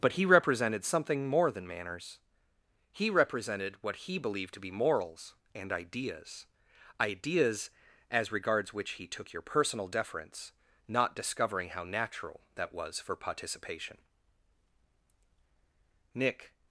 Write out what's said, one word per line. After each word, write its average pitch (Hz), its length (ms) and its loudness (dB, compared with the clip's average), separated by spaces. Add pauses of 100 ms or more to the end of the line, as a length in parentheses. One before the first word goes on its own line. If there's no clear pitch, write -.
But 127 120 4
he 190 120 2
represented 120 580 6
something 151 440 0
more 151 240 4
than 92 160 -8
manners; 87 520 -8 (720)
he 214 200 0
represented 107 720 2
what 101 160 -2
he 185 200 -6
believed 101 380 -4
to - 40 -14
be 95 120 -8
morals 101 640 2 (180)
and 98 180 -6
ideas, 90 760 -6 (520)
ideas 113 720 2 (400)
as 113 220 2
regards 107 420 2
which 101 180 -4
he 90 160 -10
took - 240 -10
your 85 120 -8
personal 127 440 0
deference 92 640 -6 (360)
not 120 280 2
discovering 98 540 0
how 87 160 -8
natural 92 560 -6 (140)
that 87 180 -6
was 80 260 -6
for - 160 -6
participation. - 840 -8 (2250)
Nick 127 400 -2 (160)